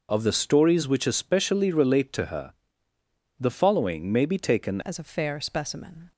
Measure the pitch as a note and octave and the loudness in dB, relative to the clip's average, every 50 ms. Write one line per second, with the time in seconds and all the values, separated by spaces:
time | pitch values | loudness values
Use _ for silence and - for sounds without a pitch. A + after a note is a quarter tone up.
0 | _ - G#2+ G#2+ A2+ A2 G2 - - - D3+ D3 D#3 E3 E3+ E3+ D3+ C3 C3+ C3 | _ -2 -2 0 0 0 0 0 0 4 4 6 6 6 4 2 2 0 -2 0
1 | - C3 A#2 - - _ F#3 F#3+ - - G3 G3+ G3 F#3+ E3+ D#3 C#3 B2+ C3 C#3 | 0 -2 -2 -2 -2 _ 0 0 0 0 0 0 0 2 2 2 2 4 4 2
2 | C3+ _ - - F2 D#2+ F2 D2 C2+ C2+ _ _ _ _ _ _ _ _ _ _ | 0 _ -4 -6 -6 -4 -6 -8 -8 -10 _ _ _ _ _ _ _ _ _ _
3 | _ _ _ _ _ _ _ _ B2+ B2 - - F3 G3 G#3+ - F#2 F#2 E2+ D#2 | _ _ _ _ _ _ _ _ -2 -2 0 4 4 4 4 4 0 0 -2 -4
4 | E2 F#2+ G#2+ A#2+ C#3 D#3+ G3 F#3 - - B2 G2 - G#2 F#2+ G2 - - F3 - | -4 0 2 2 2 0 -2 -4 0 0 0 0 0 -4 -4 -4 -6 -8 -10 -10
5 | D#3 - - - D#3 D3 C#3+ D3+ - - - D#3+ D3 - - D3 - - F3 D#3+ | -14 -8 -6 -4 -4 -4 -4 -6 -10 -6 -6 -6 -6 -6 -10 -12 -14 -16 -18 -20
6 | E3+ F3+ _ | -20 -20 _